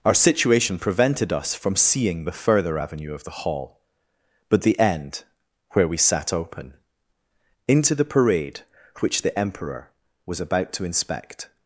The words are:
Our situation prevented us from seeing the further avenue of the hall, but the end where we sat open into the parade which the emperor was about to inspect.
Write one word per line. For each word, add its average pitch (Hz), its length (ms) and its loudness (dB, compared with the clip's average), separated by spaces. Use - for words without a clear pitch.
Our 107 120 4
situation 117 640 2
prevented 120 520 0
us 73 220 -4
from 98 220 -4
seeing 92 500 0
the 82 60 -4
further 85 480 2
avenue 76 360 -8
of 73 120 -12
the - 60 -12
hall, 73 500 -8
but 104 140 4
the 110 160 2
end 80 460 0
where 90 180 2
we 82 80 -4
sat - 360 0
open 76 420 -8
into 147 280 4
the 143 100 2
parade 92 560 2
which - 220 -2
the - 140 -2
emperor 82 540 -6
was 85 140 -6
about 90 340 -2
to 95 120 -6
inspect. - 640 -6